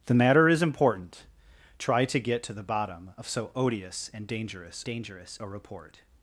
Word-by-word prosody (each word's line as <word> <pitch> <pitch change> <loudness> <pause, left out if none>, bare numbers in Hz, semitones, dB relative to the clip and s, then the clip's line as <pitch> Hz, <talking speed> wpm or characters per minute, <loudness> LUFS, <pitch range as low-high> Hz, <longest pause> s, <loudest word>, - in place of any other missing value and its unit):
The 120 - +3
matter 135 +7 +8
is 165 +1 +5
important; 125 - 0 0.5
try 120 +2 +2
to 135 +2 0
get 120 0 -2
to 115 - -8
the 105 0 -12
bottom 95 -4 -5
of - - -11
so 115 -3 -4
odious 115 -8 -3
and 110 -2 -12
dangerous 100 -6 -8
dangerous 105 -7 -10
a 105 - -10
report." 100 -5 -16
110 Hz, 175 wpm, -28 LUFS, 95-125 Hz, 0.5 s, matter